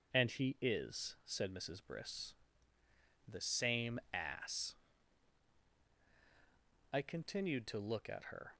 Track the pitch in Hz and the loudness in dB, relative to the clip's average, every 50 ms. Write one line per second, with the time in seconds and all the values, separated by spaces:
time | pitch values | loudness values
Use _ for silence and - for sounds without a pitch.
0 | _ _ - 131 123 113 - - 135 131 139 - 127 127 104 82 65 55 - - | _ _ 6 6 6 6 4 2 2 0 2 2 2 4 4 4 0 -2 -4 -4
1 | - - - - _ - - - 107 95 92 90 - - 80 - - - - 52 | -4 -6 -6 -12 _ -6 -2 0 0 0 0 -4 -6 -6 -8 -10 -10 -10 -8 -8
2 | - - - - - - - - - _ _ _ _ _ _ _ _ _ - - | -8 -8 -8 -8 -8 -10 -12 -18 -20 _ _ _ _ _ _ _ _ _ -20 -20
3 | - - _ _ - - 107 92 - - - - 127 120 120 117 117 120 120 117 | -20 -20 _ _ -16 -10 -8 -4 -2 0 2 4 4 4 2 2 0 -2 -2 -4
4 | - - - 92 82 71 67 - - - - - - - - - - _ _ _ | -6 -4 -4 -4 -2 -4 -6 -6 -6 -6 -4 -4 -4 -4 -6 -12 -20 _ _ _
5 | _ _ _ _ _ _ _ _ _ _ _ - _ _ _ _ _ _ _ _ | _ _ _ _ _ _ _ _ _ _ _ -20 _ _ _ _ _ _ _ _
6 | - - - - - - - - - - _ - _ - - _ - - - 143 | -20 -20 -20 -20 -20 -20 -20 -20 -20 -20 _ -20 _ -20 -20 _ -8 0 0 0
7 | 143 - - 165 156 - - 196 196 185 147 127 110 - - 107 101 104 113 104 | 0 0 -4 -4 -4 -2 0 0 2 2 2 2 0 -2 -4 -2 0 0 -2 -2
8 | - - - - - - - - - - - | -2 -4 -6 -6 -6 -8 -10 -10 -10 -10 -12